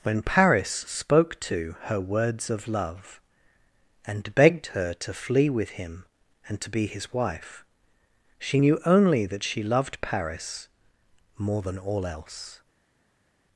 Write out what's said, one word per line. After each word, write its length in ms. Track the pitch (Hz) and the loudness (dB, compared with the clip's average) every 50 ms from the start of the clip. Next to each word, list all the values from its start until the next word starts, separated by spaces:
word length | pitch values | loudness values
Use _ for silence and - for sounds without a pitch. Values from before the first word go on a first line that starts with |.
| _ | _
When 200 | 110 107 107 - | 0 -2 0 -2
Paris 600 | - - 190 190 185 135 101 - - - - - | 2 4 6 6 6 6 4 2 -2 -8 -10 -10
spoke 520 | - - - - - 143 160 170 165 - _ | -10 -12 -12 0 4 4 4 4 4 -4 _
to 340 | - - - 87 82 80 82 - | -8 -6 -4 -4 -4 -6 -10 -12
her 200 | - - 113 101 | -6 -4 -4 -4
words 480 | 92 92 101 110 113 120 117 113 - - | -2 -2 0 0 0 0 -2 -6 -4 -6
of 180 | 117 101 - | -6 -6 -4
love, 540 | 117 110 104 92 82 82 95 - - - - _ _ _ _ _ _ _ _ _ _ _ _ _ _ _ _ _ | -4 -4 -4 -4 -4 -8 -12 -18 -20 -20 -20 _ _ _ _ _ _ _ _ _ _ _ _ _ _ _ _ _
and 300 | - 104 104 101 - - | -8 -8 -6 -8 0 6
begged 340 | 131 139 165 175 156 - | 8 8 8 8 4 -10
her 260 | - - 101 90 87 87 | -6 -4 -4 -4 -4 -4
to 200 | _ - - 98 | _ -8 -10 -10
flee 340 | - - - 123 135 143 | -10 -6 2 2 4 4
with 240 | 151 131 113 98 - | 4 0 -2 -4 -4
him, 340 | - - 92 85 82 90 - _ _ _ _ _ _ _ _ | -8 -12 -10 -10 -12 -16 -18 _ _ _ _ _ _ _ _
and 120 | - 104 101 | -10 -10 -8
to 100 | - 107 | -8 -6
be 160 | 104 113 107 | -2 -2 -2
his 260 | 101 - 101 - - - | -2 -6 -12 -12 -8 -4
wife, 500 | 123 120 101 82 - - - - - _ _ _ _ _ _ _ _ _ _ _ _ _ _ _ _ | -4 -4 -4 -4 -8 -14 -18 -20 -20 _ _ _ _ _ _ _ _ _ _ _ _ _ _ _ _
she 220 | - - - | -6 0 2
knew 220 | 139 139 143 156 - - | 4 6 6 4 4 4
only 400 | 165 180 202 202 180 156 120 104 | 4 6 6 6 6 4 2 2
that 160 | 92 98 98 | -2 -4 -8
she 220 | - - - 117 104 | -8 -6 -6 -4 -2
loved 360 | 107 120 131 139 - - - | 0 0 0 0 -2 -8 -10
Paris 680 | - - - 101 85 78 80 - - - - - - _ _ _ _ _ _ _ _ _ _ _ _ _ _ | -6 -4 -2 -4 -4 -4 -8 -10 -12 -12 -14 -14 -16 _ _ _ _ _ _ _ _ _ _ _ _ _ _
more 280 | - 101 104 104 107 92 | -6 -4 -2 -2 -2 -4
than 160 | 95 92 95 | -6 -8 -6
all 260 | 92 98 104 101 90 | -6 -4 -4 -4 -4
else. 560 | 87 80 76 80 - - - - - - - _ _ _ _ _ _ _ _ _ _ _ _ _ _ _ _ _ _ _ | -4 -8 -10 -12 -16 -16 -16 -16 -16 -18 -20 _ _ _ _ _ _ _ _ _ _ _ _ _ _ _ _ _ _ _